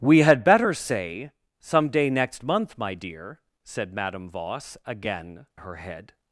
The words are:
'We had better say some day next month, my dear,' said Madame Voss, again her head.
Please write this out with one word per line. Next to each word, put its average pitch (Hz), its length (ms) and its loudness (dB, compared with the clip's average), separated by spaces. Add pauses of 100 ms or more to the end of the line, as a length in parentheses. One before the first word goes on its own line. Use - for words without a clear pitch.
'We 156 160 8
had 147 240 6
better 214 300 4
say 101 560 -6 (300)
some 156 300 0
day 143 200 0
next 131 320 -2
month, 190 340 -4
my 98 200 -6
dear,' 87 440 -14 (240)
said 98 300 -8
Madame 95 380 -6
Voss, 95 520 -8
again 98 640 -8 (120)
her 92 180 -14
head. 85 400 -16 (160)